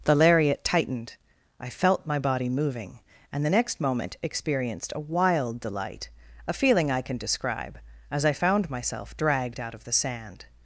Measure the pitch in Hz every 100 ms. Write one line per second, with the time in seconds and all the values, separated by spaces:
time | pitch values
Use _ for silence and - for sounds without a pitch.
0 | - 147 160 170 151 139 - 175 - 127
1 | 117 - _ _ _ _ 127 - 185 190
2 | 156 147 135 127 123 127 151 120 95 -
3 | _ - _ 143 147 196 247 - 143 123
4 | 92 - 123 - - 139 123 107 - -
5 | 151 170 185 165 120 117 113 98 98 -
6 | - - - - - - 269 208 147 131
7 | - 123 113 - 127 113 - - - -
8 | - 143 147 139 180 202 170 127 117 113
9 | 104 - 156 135 123 117 117 113 - -
10 | 135 120 110 95 - -